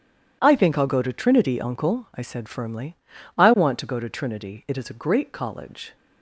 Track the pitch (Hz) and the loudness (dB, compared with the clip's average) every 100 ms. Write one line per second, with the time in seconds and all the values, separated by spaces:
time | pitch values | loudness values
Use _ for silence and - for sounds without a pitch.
0 | _ _ _ _ 277 285 175 147 139 131 | _ _ _ _ 4 6 4 2 0 0
1 | 127 - 247 262 139 123 123 123 156 247 | -2 0 4 4 4 -2 -4 -2 -2 -2
2 | 233 - 117 123 110 - 113 113 139 - | -8 -12 -10 -10 -10 -8 -8 -8 -10 -14
3 | _ - - - 190 233 156 127 123 123 | _ -20 -12 4 6 6 2 0 -4 -6
4 | 113 - 131 107 101 104 - 135 120 117 | -6 -6 -6 -6 -8 -12 -8 -6 -8 -8
5 | 147 226 - - 120 - - - - _ | 0 0 -2 -8 -8 -8 -14 -16 -20 _
6 | _ _ | _ _